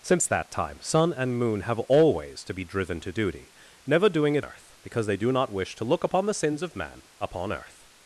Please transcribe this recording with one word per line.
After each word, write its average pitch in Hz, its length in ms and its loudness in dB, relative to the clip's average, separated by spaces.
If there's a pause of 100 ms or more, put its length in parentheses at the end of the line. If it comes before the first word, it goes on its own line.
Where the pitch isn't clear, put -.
Since 180 240 4
that 87 220 -2
time 76 320 -6
Sun 165 320 2
and 127 240 -2
Moon 113 240 0
have 113 160 -2
always 113 680 4
to 98 100 -8
be 92 80 -6
driven 90 380 -4
to 95 100 -8
duty, 82 420 -4 (320)
never 175 240 4
doing 151 240 2
it 143 100 2
earth - 400 -12
because - 260 -4
they 101 100 0
do 113 160 0
not 127 200 0
wish 95 240 -4
to - 80 -8
look 143 200 0
upon 185 220 0
the 208 80 -2
sins 151 300 -2
of 170 120 -10
man 69 280 -10 (160)
upon 95 320 -6
earth. - 360 -10 (180)